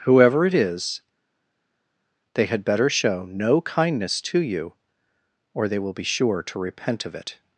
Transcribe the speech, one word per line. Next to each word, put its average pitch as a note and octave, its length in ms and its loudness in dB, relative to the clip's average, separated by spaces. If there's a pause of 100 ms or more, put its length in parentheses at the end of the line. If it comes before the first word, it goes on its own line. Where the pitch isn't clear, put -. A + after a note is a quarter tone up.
Whoever C3 440 6
it F#3 80 0
is, F2+ 480 -2 (1300)
they A2 120 2
had G#2 180 -4
better A#2 260 2
show F#2 340 -2
no G#2 380 0
kindness D#3 600 -2
to - 180 -2
you,... F2 340 -4 (800)
or A2 140 -2
they G2+ 100 -2
will G2 160 -4
be - 80 -10
sure A2 400 -2
to - 180 -10
repent F#2 460 -6
of E2 80 -12
it." - 240 -14 (200)